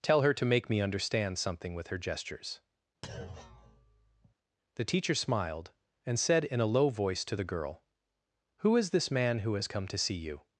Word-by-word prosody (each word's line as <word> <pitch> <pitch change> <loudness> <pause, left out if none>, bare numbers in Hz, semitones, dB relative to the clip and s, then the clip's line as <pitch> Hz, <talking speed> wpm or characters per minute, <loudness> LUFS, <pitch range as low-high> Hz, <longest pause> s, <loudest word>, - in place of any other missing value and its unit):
Tell 155 -1 +5
her 145 +1 +6
to 130 - -2
make 120 -1 +3
me 105 -3 +2
understand 100 0 -1
something 90 -2 -4
with 85 0 -9
her 95 - -5
gestures." - - -7 2.2
The 120 - -2
teacher 175 - +1
smiled, 90 - -2 0.4
and 120 -1 -1
said 165 +1 +5
in 130 -4 -3
a 115 - +3
low 130 +6 +5
voice 100 -7 -1
to - - -4
the - - -3
girl, - - -6 0.8
"Who 220 +3 +4
is 225 -7 +3
this 180 -5 +2
man 125 -3 +2
who 110 0 -2
has 100 - -1
come 95 -2 -6
to 100 - -6
see 95 +1 +1
you?" 75 -3 -9
110 Hz, 180 wpm, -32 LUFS, 95-135 Hz, 2.2 s, her